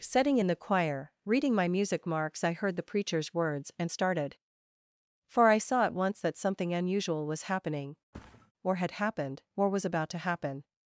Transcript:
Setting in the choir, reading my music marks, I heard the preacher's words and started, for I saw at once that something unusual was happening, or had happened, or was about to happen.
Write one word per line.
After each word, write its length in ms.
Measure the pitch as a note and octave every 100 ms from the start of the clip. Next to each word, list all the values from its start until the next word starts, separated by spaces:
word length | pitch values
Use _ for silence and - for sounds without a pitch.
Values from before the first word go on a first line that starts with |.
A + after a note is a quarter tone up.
Setting 360 | - B3+ C4+ C4
in 100 | F#3
the 80 |
choir, 580 | E3+ - F#3+ E3 C#3 C#3 _
reading 280 | G3+ B3+ C#4+
my 140 | G#3+ F3
music 400 | F3+ G3+ E3+ F3
marks, 380 | D#3+ D#3 -
I 100 | E3+
heard 220 | E3+ G3+ F3+
the 80 |
preacher's 500 | - G3+ G3+ D#3+ D3+
words 380 | E3+ D#3+ D3 D3 -
and 120 | E3+
started, 460 | - F#3 E3+ C#3 - _ _ _ _ _ _ _ _ _
for 220 | - A3+
I 100 | G#3+
saw 280 | - B3+ G3
at 80 |
once 260 | D3+ F#3+ -
that 160 | E3+ -
something 380 | G3 G3 F3
unusual 520 | F3 F3+ G3 F#3 D#3 D3+
was 180 | D#3
happening, 520 | - F#3+ E3 D3+ C#3 D3 _ - - - _ _
or 140 | F#3 F#3
had 160 | F3+
happened, 500 | - G#3 F#3 C#3 C3+ _ -
or 120 | G3
was 160 | G3
about 240 | F#3+ E3 D#3
to 80 | E3+
happen. 440 | F3+ F3 C#3+ C#3 - _